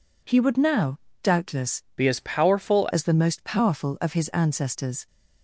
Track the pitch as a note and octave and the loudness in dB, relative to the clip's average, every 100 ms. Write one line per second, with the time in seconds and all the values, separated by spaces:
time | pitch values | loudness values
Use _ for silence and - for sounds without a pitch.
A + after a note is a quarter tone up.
0 | _ _ - B3 B3+ C4 D#4 C4+ C#3+ C#3 | _ _ 0 2 2 2 2 2 -2 -4
1 | - - - F3 E3+ C#3 B2+ - _ - | -18 -4 0 0 0 -6 -6 -8 _ 0
2 | C3 B2+ - - E3+ G3 - G3+ F#3+ E3+ | 0 0 -6 0 2 2 2 0 2 -2
3 | - D#3+ E3 - - - A3+ D3 C#3 C#3 | 2 2 2 -2 -6 0 0 0 -4 -4
4 | D#3+ E3+ D#3 E3+ D#3+ - C3+ - C3 B2+ | -4 -4 -4 0 0 0 -6 -4 -6 -8
5 | - _ _ _ | -14 _ _ _